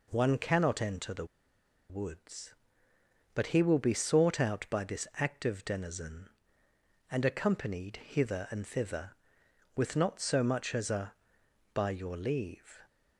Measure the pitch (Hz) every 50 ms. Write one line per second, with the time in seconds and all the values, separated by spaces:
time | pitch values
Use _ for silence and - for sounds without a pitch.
0 | _ _ - 113 123 135 135 123 - - 165 170 165 139 120 - 117 104 98 90
1 | - - 95 85 82 82 _ _ _ _ _ _ _ _ _ _ _ - 90 98
2 | 101 87 80 - _ - - - - - - _ _ _ _ _ _ _ _ _
3 | _ _ _ _ _ _ _ - 110 - - 165 170 170 165 143 - 123 107 -
4 | - - - 156 165 170 - - 135 107 104 101 - - - 104 98 98 101 92
5 | - - - - 143 143 - _ - 123 104 95 - - 104 95 92 85 90 90
6 | 82 80 80 80 95 - _ _ _ _ _ _ _ _ _ _ _ _ _ _
7 | _ _ - 131 127 131 - - - 208 196 - - 110 95 87 90 101 - -
8 | - - - 147 135 110 101 92 98 - 113 104 101 - - 131 117 95 90 80
9 | 82 92 - _ _ _ _ _ _ _ _ _ _ _ _ - 127 - - 151
10 | 165 196 - - - - - 135 120 120 131 123 - - - 120 104 - 110 101
11 | 98 98 - _ _ _ _ _ _ _ _ _ _ _ _ 104 101 101 95 92
12 | 95 90 90 85 90 123 147 139 104 85 - - _ - - - - _ _ _
13 | _ _ _